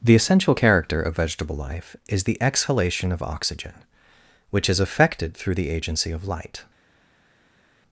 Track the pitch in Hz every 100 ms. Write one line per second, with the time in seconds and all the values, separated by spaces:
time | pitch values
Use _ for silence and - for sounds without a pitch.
0 | 117 113 - 185 - - 117 95 - 80
1 | 80 78 80 - 78 73 67 80 - -
2 | - 101 107 - 123 - - 127 90 -
3 | 92 87 - 78 - - - - _ _
4 | _ _ _ _ _ 101 - 95 95 -
5 | 160 - 78 - - 90 76 80 80 80
6 | 82 80 98 85 - - - _ _ _
7 | _ _ _ _ _ _ _ _ _